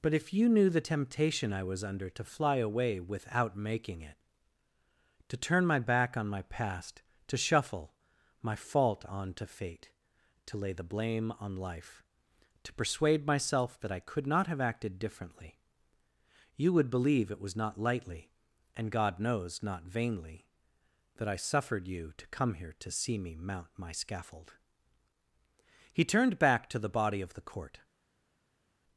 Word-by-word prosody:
But 155 -1 +2
if 155 +3 0
you 225 +4 +6
knew 210 -4 +8
the 165 -3 +3
temptation 150 -5 0
I 95 0 -3
was 95 +2 -4
under 95 -2 -5
to - - -10
fly 145 -3 +1
away 115 -3 +1
without 110 +5 -2
making 105 -5 -5
it, 75 0 -16 1.1
to - - -6
turn 180 +3 +4
my 155 -4 +5
back 125 0 +3
on 110 -3 -1
my 100 -2 -4
past, - - -6 0.3
to - - -1
shuffle, - - +2 0.5
my 110 -2 -2
fault 120 -4 +2
on 95 -1 -7
to - - -8
Fate, 85 -4 -11 0.5
to 105 - -8
lay 100 -1 -3
the 90 - -9
blame 110 +4 -2
on 100 -1 -7
Life, 90 -3 -10 0.6
to - - -12
persuade 155 -1 +3
myself 130 -4 +2
that 110 - -5
I 90 - -4
could 150 - -5
not 170 +6 +3
have 160 -5 -2
acted 110 -6 -2
differently, 95 -5 -10 1.0
you 170 +6 +4
would 150 -7 +5
believe 125 -3 +3
it 105 - -7
was 100 -1 -7
not 110 -1 -3
lightly, 95 -9 -2 0.4
and 110 -2 -4
God 105 -5 +1
knows, 105 -7 -2
not 95 -5 -5
vainly, 90 -5 -4 0.7
that - - -4
I - - 0
suffered 95 -4 0
you 85 -4 -8
to - - -15
come 125 -5 0
here 80 -2 -13
to - - -11
see 120 -3 0
me 90 -4 -8
mount 90 +1 -8
my 90 -4 -11
scaffold." - - -8 1.4
He 165 - +5
turned 240 +8 +5
back 125 -4 +6
to 125 - -2
the 110 -2 -4
body 105 -3 +1
of 90 -2 -8
the - - -13
court. - - -12
110 Hz, 165 wpm, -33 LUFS, 95-130 Hz, 1.4 s, knew